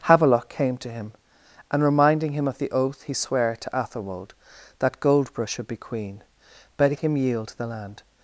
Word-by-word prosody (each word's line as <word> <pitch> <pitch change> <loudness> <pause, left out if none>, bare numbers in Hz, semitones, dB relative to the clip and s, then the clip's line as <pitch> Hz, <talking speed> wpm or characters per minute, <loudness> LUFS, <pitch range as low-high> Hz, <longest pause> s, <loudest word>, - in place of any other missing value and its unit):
Havelok 145 -8 +6
came 130 -3 -1
to 125 -1 -10
him 110 -2 -10 0.6
and 145 +1 +1
reminding 150 +1 +5
him 145 -1 -1
of 135 -1 -4
the 140 - -4
oath 130 +2 -1
he 145 -2 -6
sware 120 -3 +1
to - - -10
Athelwold 100 -7 -6 0.5
that 130 -1 0
Goldborough 140 -6 +2
should 120 - -5
be 115 - -6
queen, 105 -3 -9 0.5
bade 140 0 +3
him 155 -3 0
yield 120 -4 -1
the 120 - -5
land. 105 -3 -11
130 Hz, 175 wpm, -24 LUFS, 115-145 Hz, 0.6 s, Havelok